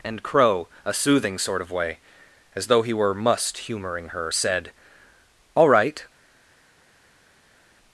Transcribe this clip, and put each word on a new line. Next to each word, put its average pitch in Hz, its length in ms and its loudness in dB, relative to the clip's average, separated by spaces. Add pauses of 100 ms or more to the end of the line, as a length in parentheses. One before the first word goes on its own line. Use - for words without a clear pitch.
And 110 200 -10
Crow, 107 460 2 (160)
a 104 80 -4
soothing 120 440 0
sort 92 240 -4
of 87 100 -10
way, 85 280 -4 (560)
as 95 120 -8
though 117 140 6
he 117 120 -4
were 104 200 2
must 107 460 -2
humoring 90 500 -8
her, 82 220 -8
said' 87 420 -4 (840)
All 156 140 6
right. 120 360 2 (1900)